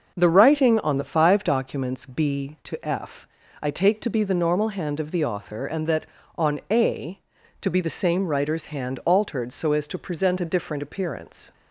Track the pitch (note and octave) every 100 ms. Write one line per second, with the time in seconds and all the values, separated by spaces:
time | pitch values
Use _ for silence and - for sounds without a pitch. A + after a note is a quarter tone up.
0 | _ - F3 E3+ B3 D4+ B3+ A3 D#3 C3+
1 | C3+ D#3+ E3 G3+ - C3+ C3+ C#3+ C3 B2+
2 | - B2 D3 C#3 C#3 D#3 - D#3+ D3+ C3+
3 | - - - _ _ - D3 C#3+ G3 G#3+
4 | A3+ G#3+ G3 F3+ E3+ F#3 G#3+ G3 D3+ D3
5 | D3+ E3+ C#3 G#2 - A2 C3 D#3+ D#3 D#3
6 | - _ _ - D#3 D3 _ A#3 F3+ A2
7 | C3 G3 _ _ _ _ F#3 F3+ E3 -
8 | F3+ F3 F#3 C#3+ D3 D#3+ - D3 B2+ C3
9 | - F#3 G#3 C3+ B2 - D#3+ D3+ D3 -
10 | - D#3+ F#3+ F3+ E3 F3+ - D3 C#3 -
11 | F3+ A#2+ E2 - - _ _